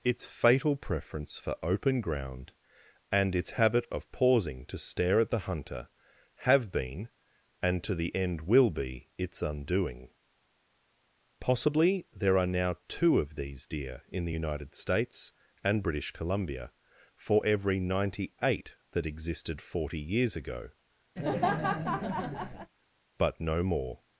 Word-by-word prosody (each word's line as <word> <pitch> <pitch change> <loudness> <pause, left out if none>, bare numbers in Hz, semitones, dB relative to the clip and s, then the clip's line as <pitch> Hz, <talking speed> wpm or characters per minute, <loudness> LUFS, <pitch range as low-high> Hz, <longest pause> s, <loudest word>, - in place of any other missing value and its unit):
Its 125 0 +1
fatal 135 +5 +4
preference 75 - -5
for - - -4
open 115 - +2
ground 65 - -5 0.6
and 100 -2 +3
its 90 - 0
habit 120 +1 +4
of - - -5
pausing 110 - +3
to - - -7
stare 90 +5 +2
at 115 - +3
the 115 - +1
hunter 75 -10 -6 0.5
have 125 -6 +4
been, 80 - -4 0.5
and 90 -1 +1
to 100 - 0
the 85 +1 -2
end 90 -4 -1
will 120 +6 +7
be, 65 -5 -6
its - - -4
undoing. 75 -4 -2 1.3
Possibly 155 +8 +3
there 95 -2 +3
are 90 - +3
now 90 -1 0
two 170 -1 +4
of 75 0 -2
these 70 -2 -7
deer 70 -4 -6
in 90 -2 -3
the 85 - -3
United 75 -3 -4
States - - 0 0.3
and 100 +1 +3
British 75 -6 -2
Columbia 80 -8 -4 0.4
for 105 0 +2
every 100 -2 +3
ninety 95 +1 -1
eight - - -1
that 85 -2 -1
existed 80 +1 -4
forty 75 - -4
years 105 +5 +1
ago, 65 -5 -8 2.5
but - - +1
no 80 +1 0
more. 65 -9 -2
90 Hz, 130 wpm, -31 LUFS, 75-105 Hz, 2.5 s, will